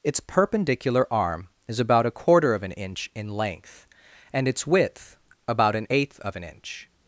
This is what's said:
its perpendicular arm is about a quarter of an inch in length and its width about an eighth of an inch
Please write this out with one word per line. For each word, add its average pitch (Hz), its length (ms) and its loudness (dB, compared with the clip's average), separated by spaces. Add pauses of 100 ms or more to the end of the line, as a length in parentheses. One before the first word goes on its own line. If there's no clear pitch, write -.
its - 160 -2
perpendicular 139 920 0
arm 92 360 -2 (180)
is 113 120 -6
about 120 280 4
a 117 40 -2
quarter 156 440 4
of 95 80 -6
an 95 80 -8
inch 95 420 -10
in 104 160 -10
length 104 560 -6 (480)
and 131 140 0
its - 180 -2
width - 540 0 (280)
about 110 280 2
an 110 140 -4
eighth 139 320 -2
of 98 160 -8
an 87 80 -12
inch - 440 -16 (180)